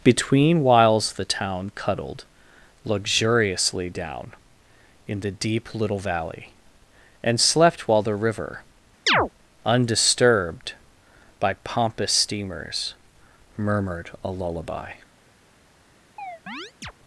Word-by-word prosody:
Between 140 +6 +4
whiles 115 -4 +5
the 95 - -6
town 95 -1 -4
cuddled - - -6 0.6
luxuriously 105 -3 +1
down 90 - -10 0.8
in 105 -2 -6
the 100 - -5
deep 110 +4 -4
little 105 -2 -3
valley 85 -4 -7 0.7
and 115 0 0
slept 170 +6 +5
while 110 -1 +4
the 105 0 -3
river, 110 +1 -5 1.0
undisturbed 115 -5 +3 0.7
by - - 0
pompous 110 -3 -2
steamers, 95 -7 -1 0.6
murmured 100 -5 -4
a 95 - -5
lullaby. 85 -3 -9
105 Hz, 85 wpm, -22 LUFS, 95-115 Hz, 1.0 s, whiles